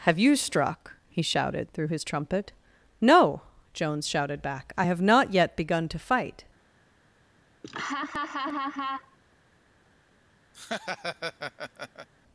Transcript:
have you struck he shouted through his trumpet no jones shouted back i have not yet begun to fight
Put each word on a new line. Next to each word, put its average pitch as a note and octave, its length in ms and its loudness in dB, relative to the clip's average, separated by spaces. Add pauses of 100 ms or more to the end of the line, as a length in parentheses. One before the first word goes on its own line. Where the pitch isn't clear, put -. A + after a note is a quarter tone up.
have E3 120 4
you C4 180 6
struck - 600 -2 (140)
he - 120 -4
shouted D3 520 -2
through D#3 160 -4
his D#3 140 -6
trumpet E3 480 -4 (480)
no A#3 420 6 (320)
jones D3+ 340 -4
shouted C#3+ 340 -2
back C#3 360 -10
i F#3 80 2
have F3 180 2
not G#3+ 320 6
yet F3 240 4
begun E3 320 -2
to D#3+ 100 -8
fight - 460 -4 (4000)